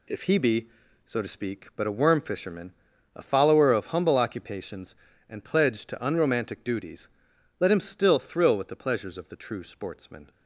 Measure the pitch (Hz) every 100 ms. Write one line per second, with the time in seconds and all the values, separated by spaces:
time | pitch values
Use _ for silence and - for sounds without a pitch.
0 | _ - - 196 123 113 113 _ _ _
1 | _ 113 98 - 98 98 - - 107 104
2 | 151 160 - 101 92 85 90 _ _ _
3 | _ - - 135 147 156 143 113 - 165
4 | 175 135 117 120 - 101 - 95 92 -
5 | _ _ _ 107 - 160 143 110 - -
6 | 131 165 147 120 113 107 120 117 82 80
7 | - _ _ _ _ _ 180 202 - -
8 | 196 147 - 170 165 104 92 - 131 117
9 | 95 87 85 - - 104 85 - 95 78
10 | - 78 71 _